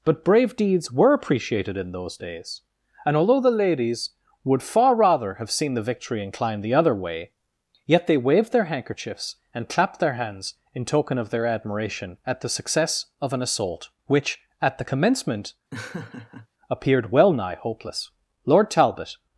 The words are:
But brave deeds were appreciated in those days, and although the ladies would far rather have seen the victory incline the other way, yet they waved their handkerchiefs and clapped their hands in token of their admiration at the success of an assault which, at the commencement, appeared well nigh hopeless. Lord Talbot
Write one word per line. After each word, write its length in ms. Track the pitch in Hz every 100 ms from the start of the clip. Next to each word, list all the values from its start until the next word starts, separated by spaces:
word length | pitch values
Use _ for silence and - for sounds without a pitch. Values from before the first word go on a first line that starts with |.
But 220 | - 156
brave 300 | 175 214 247
deeds 360 | - 208 185 151
were 220 | 120 247
appreciated 640 | 285 - 135 - 110 98 95
in 140 | 90
those 260 | 90 90 -
days, 440 | 87 85 - - _ _ _ _
and 120 | 147 151
although 240 | 185 269
the 160 | 254 226
ladies 540 | 196 151 117 120 - _ _ _
would 180 | 135 131
far 320 | - 220 262
rather 400 | 233 202 156 104
have 160 | 95 110
seen 240 | - 151
the 80 | 123
victory 400 | 107 120 - 113
incline 380 | 98 - 117 107
the 140 | 107
other 200 | 131 160
way, 380 | 104 87 82 87 _ _ _ _ _
yet 220 | - 170 175
they 100 | 151
waved 360 | 123 170 220
their 120 | 247
handkerchiefs 720 | 170 147 - 107 113 98 - - _
and 160 | 120 117
clapped 300 | - 190 -
their 140 | 160
hands 420 | 123 113 95 - _ _
in 120 | 131
token 340 | 120 151 147 127
of 120 | 107
their 160 | 117 117
admiration 720 | 110 107 104 107 - 95 90
at 160 | - 127
the 80 | -
success 580 | - - 160 160 - - _
of 120 | 139
an 100 | 127
assault 460 | 127 - 95 82 - _ -
which, 340 | 139 - - _ _
at 160 | 143 -
the 80 |
commencement, 680 | 131 135 196 262 - 107 101 _ _ 117 - 170 113 123 113 123 - _ _
appeared 420 | 123 147 131 110
well 200 | 127 196
nigh 240 | 139 92 85
hopeless. 540 | 117 110 - - - _ _ _
Lord 260 | - 175 214
Talbot 460 | - 127 95 85 - _